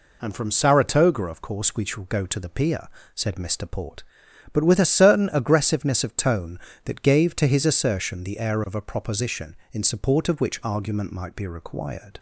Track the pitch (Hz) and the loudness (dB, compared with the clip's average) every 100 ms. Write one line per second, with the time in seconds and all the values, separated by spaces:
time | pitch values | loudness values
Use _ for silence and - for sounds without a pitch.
0 | _ _ 113 101 110 - 143 143 135 143 | _ _ -10 -6 -4 0 4 4 4 4
1 | 175 135 87 82 - 104 104 - 101 - | 4 2 -6 -8 -8 -4 -2 -2 -6 -6
2 | 92 104 92 - 92 - 156 131 - - | -4 -4 -4 -6 -6 -2 0 -2 -6 -20
3 | - - 107 92 87 - - - 76 - | -18 -6 -4 -4 -6 -6 -6 -6 -8 -12
4 | - _ _ - - 151 160 185 185 - | -20 _ _ -20 -4 0 4 4 4 6
5 | 190 208 202 147 127 156 - 156 143 123 | 6 6 2 0 2 2 4 0 0 -2
6 | 117 - 131 107 85 87 - - - 113 | -2 -2 0 0 -4 -12 -16 -12 -10 0
7 | 139 143 165 - 143 135 156 - 127 95 | 4 4 2 2 2 2 2 2 0 -2
8 | - 92 92 104 110 107 104 104 - 110 | -4 -8 -8 -4 -2 -2 -2 -6 -6 -8
9 | - 104 120 - 78 - _ 107 - 107 | -4 -4 -4 -6 -10 -16 _ -4 -2 -2
10 | - 143 156 160 107 - 113 104 101 104 | 2 2 2 0 -2 -2 -4 -4 -2 -4
11 | 101 92 90 - 95 82 - - 73 60 | -4 -6 -8 -8 -8 -8 -10 -8 -8 -8
12 | - - | -14 -20